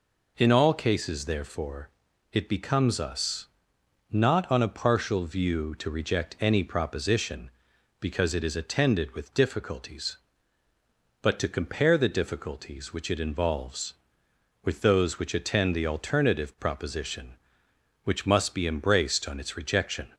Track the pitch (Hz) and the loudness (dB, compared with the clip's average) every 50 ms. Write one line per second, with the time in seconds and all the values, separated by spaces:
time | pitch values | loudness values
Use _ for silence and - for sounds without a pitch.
0 | _ _ _ _ _ _ _ - 117 117 120 123 147 156 156 - - 117 104 90 | _ _ _ _ _ _ _ 4 6 6 8 8 8 6 4 2 2 2 2 2
1 | - - 82 73 71 85 80 73 71 - - - 76 71 69 69 76 - _ _ | 0 -4 -6 -6 -4 -4 -4 -4 -4 -8 -6 -8 -6 -6 -8 -12 -14 -16 _ _
2 | _ _ _ _ _ _ - 110 - - 104 95 - - 139 135 135 120 101 - | _ _ _ _ _ _ -2 -2 0 0 -4 -4 0 0 2 4 4 2 2 0
3 | 78 67 67 - - - - - - _ _ _ _ _ _ _ _ _ _ _ | -6 -6 -6 -6 -4 -4 -6 -8 -12 _ _ _ _ _ _ _ _ _ _ _
4 | _ _ 104 107 113 123 156 185 180 - 131 123 117 104 - - - 120 120 110 | _ _ 2 4 4 6 4 4 2 2 2 2 2 2 -2 0 2 4 4 4
5 | - - 107 95 87 80 80 95 90 90 85 80 78 78 76 - - 80 76 82 | 2 0 0 -2 -2 -2 -2 0 0 2 0 0 -2 -4 -6 -6 -8 -6 -4 -4
6 | 80 - 95 87 80 - - - 110 107 110 101 85 - - 85 80 76 - 73 | -2 0 -2 -2 -2 -4 -6 -2 2 2 2 2 0 0 -2 -2 -2 -2 -4 -6
7 | 73 92 113 110 - - 73 64 62 64 _ _ _ _ _ _ _ _ _ _ | 0 0 0 0 0 -6 -8 -12 -12 -16 _ _ _ _ _ _ _ _ _ _
8 | - 90 - - 95 82 85 85 80 80 76 82 80 - - - 147 139 110 85 | -8 -4 0 0 0 0 0 -2 -2 -2 -4 -4 -8 -4 -2 2 2 2 2 2
9 | 78 71 - 82 78 - _ - 131 123 - 107 - - 82 - - - 82 71 | 0 -4 -6 -12 -12 -4 _ 2 2 2 0 -10 -8 -8 -10 -10 -10 -16 -14 -8
10 | - - - _ _ _ _ _ _ _ _ _ _ _ _ _ _ _ _ _ | -8 -8 -8 _ _ _ _ _ _ _ _ _ _ _ _ _ _ _ _ _
11 | _ _ _ _ - 107 95 - - 92 - 101 85 - - - 139 160 170 156 | _ _ _ _ 0 0 0 0 -4 -4 -2 -4 -4 -4 -2 2 4 4 4 4
12 | 131 101 - 92 85 - 82 71 - - 71 - - - 71 67 71 - - 82 | 2 0 0 -2 -2 -2 -4 -8 -8 -10 -10 -10 -12 -14 -12 -12 -12 -10 -10 -8
13 | - - 90 76 80 78 73 78 87 82 78 67 65 64 - - - - - _ | -4 -4 -4 -2 -2 -4 -2 0 0 0 0 -2 -6 -10 -10 -10 -10 -10 -12 _
14 | _ _ _ _ _ _ _ _ _ _ _ _ _ 98 90 - - 107 98 92 | _ _ _ _ _ _ _ _ _ _ _ _ _ -4 -4 2 4 4 6 6
15 | 92 85 - - - - - 104 - - - 107 95 92 85 82 80 78 78 76 | 4 0 -2 -6 -6 -4 -4 -6 -4 0 0 2 2 2 0 0 -2 -2 -2 -4
16 | - - - 147 147 123 90 73 73 71 _ _ - 82 69 - - 73 - 80 | -4 -2 0 2 2 2 2 0 -4 -8 _ _ -4 -4 -4 -4 -8 -8 -6 -8
17 | 67 - - - 67 62 65 _ _ _ _ _ _ _ _ _ _ _ _ _ | -8 -8 -10 -10 -12 -16 -20 _ _ _ _ _ _ _ _ _ _ _ _ _
18 | _ - 92 - - 98 101 101 - - - 98 87 82 80 73 69 101 104 92 | _ -2 -2 -2 4 4 4 4 4 0 -4 -2 -2 -2 -2 -2 2 4 4 4
19 | 76 67 - - - - 71 69 73 - - - 80 - - 98 - - - - | 4 2 -2 -4 -4 -6 -8 -8 -10 -10 -10 -10 -6 0 0 0 0 0 -8 -10
20 | - - - | -10 -12 -14